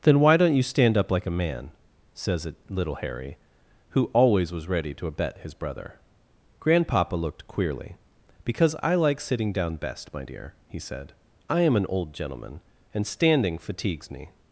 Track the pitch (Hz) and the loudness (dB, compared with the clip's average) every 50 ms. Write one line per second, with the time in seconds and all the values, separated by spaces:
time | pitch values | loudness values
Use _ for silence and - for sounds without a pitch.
0 | - 156 139 143 151 151 160 165 180 170 147 135 123 - - - 127 117 107 107 | 6 6 6 8 8 6 6 6 4 4 4 2 0 0 2 4 4 6 6 4
1 | 95 - 95 87 - 92 85 87 90 80 67 60 65 69 - _ _ _ _ _ | 2 2 0 0 0 -2 -2 -2 -2 -2 -4 -6 -10 -12 -16 _ _ _ _ _
2 | _ _ _ - - 107 90 82 78 82 73 _ _ - 98 92 87 78 71 - | _ _ _ -8 -4 -2 -2 -2 -4 -8 -10 _ _ -6 -4 -2 -2 -2 -4 -6
3 | - 67 60 62 67 69 - _ _ _ _ _ _ _ _ _ _ _ - 139 | -6 -8 -6 -8 -10 -12 -12 _ _ _ _ _ _ _ _ _ _ _ 0 0
4 | 127 - - 147 - 127 104 95 90 80 87 82 80 87 92 85 76 76 69 - | 0 4 4 4 6 6 6 4 2 0 -4 -8 -4 -2 -2 -2 -2 -4 -8 -6
5 | 90 80 76 - 85 71 - - - 82 - _ 78 73 65 55 50 - - _ | -6 -6 -4 -2 -4 -4 -4 -10 -14 -14 -10 _ -8 -8 -6 -8 -12 -14 -16 _
6 | _ _ _ _ _ _ _ _ _ _ _ _ - 156 165 175 165 - 123 98 | _ _ _ _ _ _ _ _ _ _ _ _ 0 2 2 2 2 2 2 0
7 | 87 - 95 85 82 78 - - - - - - 95 80 69 60 - - - _ | 0 0 -2 -4 -4 -4 -6 -10 -20 -8 -4 -2 -2 -2 -2 -6 -10 -14 -16 _
8 | _ _ _ _ _ _ _ _ - - 113 - 170 156 160 - - 156 180 180 | _ _ _ _ _ _ _ _ -8 -8 0 2 2 2 2 -2 -2 0 0 2
9 | 160 147 143 - - - 131 113 113 107 92 98 87 82 82 78 85 69 - - | 2 2 0 -2 -2 -4 -2 0 0 -2 0 0 -2 -2 -2 -4 -6 -8 -8 -10
10 | - - - 73 67 64 65 50 50 76 - _ _ _ - 82 - - 73 67 | -14 -12 -10 -10 -10 -10 -12 -14 -14 -16 -16 _ _ _ -12 -12 -10 -10 -10 -10
11 | 69 - - _ _ _ _ _ _ - 151 175 175 160 123 104 95 - 95 95 | -12 -16 -20 _ _ _ _ _ _ -2 0 2 4 4 4 2 2 0 -2 -4
12 | 87 78 73 - 80 71 67 60 55 53 69 85 _ _ _ _ _ _ - 107 | -4 -4 -6 -8 -8 -8 -6 -10 -10 -12 -14 -16 _ _ _ _ _ _ -4 -4
13 | 104 - - _ 165 160 156 143 110 90 82 82 - - 95 - - 101 82 76 | -4 -4 -2 _ 2 4 4 4 2 0 -2 -4 -8 -10 -10 -4 -4 -4 -4 -4
14 | - - 67 67 73 - _ _ _ _ | -10 -14 -14 -14 -14 -18 _ _ _ _